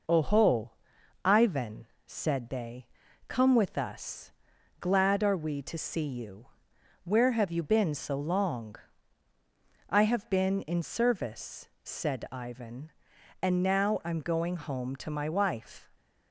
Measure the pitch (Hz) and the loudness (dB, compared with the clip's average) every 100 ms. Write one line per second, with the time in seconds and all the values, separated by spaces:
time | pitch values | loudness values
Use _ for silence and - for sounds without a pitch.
0 | - 165 151 214 208 120 110 _ _ _ | 2 2 4 6 6 4 -2 _ _ _
1 | _ _ 185 214 233 143 113 113 117 _ | _ _ 4 6 6 2 -4 -8 -16 _
2 | _ - 165 135 120 127 120 123 - _ | _ -4 -2 -2 -4 -8 -8 -12 -16 _
3 | _ _ - - 262 247 196 - 117 - | _ _ -6 2 4 6 2 0 -4 -6
4 | - - - _ _ _ _ _ 180 190 | -12 -12 -16 _ _ _ _ _ 0 2
5 | 190 202 202 190 156 143 - 160 - 170 | 4 2 2 0 -2 -4 -6 -8 -6 -4
6 | 151 123 107 98 120 _ _ _ _ _ | -2 -4 -8 -12 -18 _ _ _ _ _
7 | 170 214 254 226 190 165 151 220 180 147 | 0 2 4 2 0 0 2 2 2 -2
8 | - 143 151 185 190 123 110 104 _ _ | -2 -2 0 0 0 -2 -6 -14 _ _
9 | _ _ _ _ _ _ _ _ - 202 | _ _ _ _ _ _ _ _ 0 2
10 | 214 233 - 185 190 196 - 175 160 - | 2 0 0 0 2 0 -2 -4 -2 0
11 | 240 214 117 107 - - - _ - - | 0 0 -4 -8 -14 -16 -20 _ -14 -6
12 | 156 131 - 127 123 123 117 120 156 _ | -4 -4 -6 -8 -8 -10 -10 -10 -12 _
13 | _ _ - - 185 180 185 196 202 214 | _ _ -20 -4 0 2 2 2 2 0
14 | 170 165 143 165 170 175 147 131 127 135 | -2 -4 0 0 0 -4 -4 -4 -4 -6
15 | - 147 147 180 196 117 - - - _ | -6 -4 -2 0 0 -2 -10 -20 -20 _
16 | _ _ _ | _ _ _